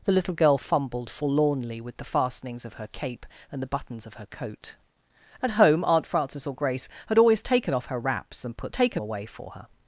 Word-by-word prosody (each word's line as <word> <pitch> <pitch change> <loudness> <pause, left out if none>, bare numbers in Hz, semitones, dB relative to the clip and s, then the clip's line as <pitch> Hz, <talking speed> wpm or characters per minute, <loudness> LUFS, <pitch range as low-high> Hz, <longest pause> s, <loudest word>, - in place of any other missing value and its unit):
The 200 - +3
little 185 -1 +1
girl 155 -4 +5
fumbled 125 -4 -2
forlornly 140 -6 -1
with 120 +1 -12
the 140 - -11
fastenings 125 -2 0
of 115 - -12
her 110 -1 -11
cape 120 +1 -8 0.3
and 135 -2 -7
the 130 +1 -7
buttons 120 -5 -5
of 110 - -15
her 105 - -13
coat. - - -10 0.7
At 255 -3 0
home, 180 -6 +6
Aunt 165 -1 +3
Frances 145 0 0
or 140 - -4
Grace 130 -1 +1 0.2
had 220 - 0
always 225 -2 +8
taken 250 - +1
off 125 -1 -2
her 125 -3 -4
wraps 130 0 -1
and 120 -1 -8
put - - -9
taken 250 - +1
away 105 -1 -7
for - - -14
her. - - -16
135 Hz, 215 wpm, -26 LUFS, 120-160 Hz, 0.7 s, always